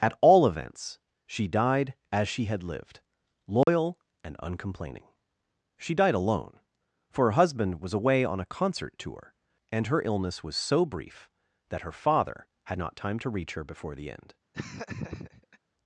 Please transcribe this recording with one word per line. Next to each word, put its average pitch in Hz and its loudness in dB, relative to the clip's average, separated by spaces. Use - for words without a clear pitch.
At - 0
all 165 10
events, - -4
she 104 -2
died 131 2
as 104 2
she - -4
had 98 -4
lived, - -10
loyal 165 2
and 76 -10
uncomplaining. 87 -8
She - -6
died 175 4
alone, 92 0
for 131 2
her 110 6
husband 110 2
was 90 -6
away 127 2
on 95 -2
a 90 -6
concert - -6
tour, - -12
and 113 -2
her 147 0
illness 95 -2
was 78 -10
so 165 0
brief 87 -12
that - -8
her 85 -10
father - 0
had 90 -4
not 87 -4
time 104 -4
to 135 -6
reach 95 -6
her 78 -6
before 78 -10
the 71 -10
end. - -18